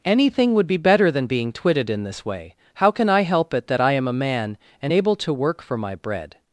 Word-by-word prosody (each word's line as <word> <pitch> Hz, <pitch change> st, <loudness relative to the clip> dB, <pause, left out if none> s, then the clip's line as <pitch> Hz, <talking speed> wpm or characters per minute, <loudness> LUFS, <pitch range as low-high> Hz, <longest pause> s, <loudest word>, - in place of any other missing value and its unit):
"Anything 245 Hz, +4 st, +3 dB
would 205 Hz, -4 st, +3 dB
be 185 Hz, -, 0 dB
better 190 Hz, +1 st, +5 dB
than 140 Hz, -4 st, -2 dB
being 120 Hz, -2 st, -3 dB
twitted 140 Hz, -5 st, 0 dB
in 105 Hz, -2 st, -3 dB
this 100 Hz, 0 st, -10 dB
way. 95 Hz, -4 st, -9 dB, 0.2 s
How 195 Hz, +2 st, +4 dB
can 215 Hz, 0 st, 0 dB
I 195 Hz, +1 st, +5 dB
help 170 Hz, -4 st, 0 dB
it -, -, -3 dB
that 125 Hz, -2 st, 0 dB
I 135 Hz, +2 st, +4 dB
am 130 Hz, -2 st, 0 dB
a 125 Hz, -, -3 dB
man 125 Hz, -5 st, -3 dB, 0.2 s
and 140 Hz, +4 st, -2 dB
able 205 Hz, +3 st, +2 dB
to 160 Hz, -, -3 dB
work 150 Hz, +5 st, -2 dB
for 125 Hz, -, -6 dB
my 100 Hz, -3 st, -7 dB
bread? 80 Hz, -, -9 dB
140 Hz, 250 wpm, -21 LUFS, 120-195 Hz, 0.2 s, better